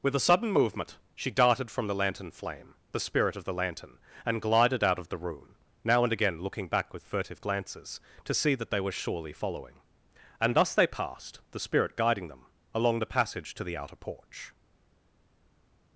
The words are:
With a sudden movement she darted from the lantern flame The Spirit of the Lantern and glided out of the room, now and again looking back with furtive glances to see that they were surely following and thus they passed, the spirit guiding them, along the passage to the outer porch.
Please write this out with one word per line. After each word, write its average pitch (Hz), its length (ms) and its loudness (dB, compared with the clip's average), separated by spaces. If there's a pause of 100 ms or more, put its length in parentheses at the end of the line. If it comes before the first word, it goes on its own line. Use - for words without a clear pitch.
With 135 120 2
a - 140 2
sudden 226 220 4
movement 117 460 0 (160)
she - 160 -6
darted 123 400 4
from 113 160 -4
the 101 80 -2
lantern 98 380 -2
flame 71 420 -10 (180)
The 117 80 -4
Spirit 107 360 0
of 92 80 -10
the 95 100 -4
Lantern 87 460 -6 (260)
and 117 160 0
glided 113 420 4
out 92 140 4
of 87 120 -10
the 92 80 -4
room, 80 400 -8 (260)
now 120 200 4
and 120 80 2
again 98 300 0
looking 95 260 -4
back 95 240 -2
with 90 120 -12
furtive - 360 -6
glances 98 600 -6 (260)
to - 80 -2
see 143 220 2
that 117 160 -8
they 104 100 0
were 95 120 -2
surely 82 400 -6
following 78 480 -6 (580)
and 117 160 2
thus 170 180 4
they 185 140 4
passed, - 540 -8 (100)
the - 80 -8
spirit - 360 0
guiding 113 320 0
them, 65 200 -16 (260)
along 117 240 2
the 110 80 0
passage - 480 -2
to - 100 -8
the 85 140 -4
outer 73 180 -10
porch. - 580 -14 (1400)